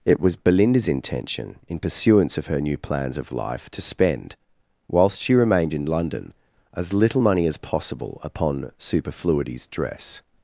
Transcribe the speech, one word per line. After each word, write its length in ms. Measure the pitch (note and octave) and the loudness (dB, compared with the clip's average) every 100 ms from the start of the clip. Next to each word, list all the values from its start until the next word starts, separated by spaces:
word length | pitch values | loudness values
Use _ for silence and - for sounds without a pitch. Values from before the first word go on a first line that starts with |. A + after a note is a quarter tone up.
It 160 | - - | 2 4
was 160 | F#2 | 2
Belinda's 520 | E2+ F#2 F#2 A2 B2+ F#2+ | 2 2 4 4 4 2
intention, 680 | C#2 - C2+ - - G#1 - _ | -2 -2 -6 -6 -8 -8 -14 _
in 120 | E2+ | -6
pursuance 580 | E2 - - G#2 D#2 - | -2 2 6 6 4 -2
of 100 | - | -2
her 120 | D2 | -2
new 180 | D2 C#2+ | -2 -4
plans 400 | - C#2+ C2+ B1+ | -4 -4 -4 -6
of 140 | B1+ | -6
life, 380 | B1 G#1+ A#1+ - | -8 -6 -8 -10
to 120 | - | -4
spend, 540 | - - F#2 B1+ - - _ _ _ _ - | -4 2 2 2 -8 -20 _ _ _ _ 0
whilst 320 | F2+ G2 - | 4 4 2
she 120 | - | 2
remained 400 | B2+ A#2 F#2+ E2 | 4 4 4 2
in 120 | D2+ | -2
London, 480 | D2 E2 E2+ G1+ G1+ _ _ _ _ | -2 -2 -2 -6 -12 _ _ _ _
as 200 | - F2 | -8 -4
little 280 | G2 A2 C3 | 2 2 4
money 260 | A2+ F#2 E2 | 2 4 0
as 120 | D2 | -2
possible 600 | - D#2+ - B1 G1+ - | -4 -4 -4 -8 -10 -10
upon 480 | D2+ - D#2+ C#2 C2 _ | -12 -2 -2 -2 -8 _
superfluities 920 | - E2 D2+ - F2 D2+ B1 B1 - | -2 -2 -4 -4 0 0 -2 -8 -10
dress. 540 | - C#2+ - - - _ _ | -6 -6 -6 -10 -10 _ _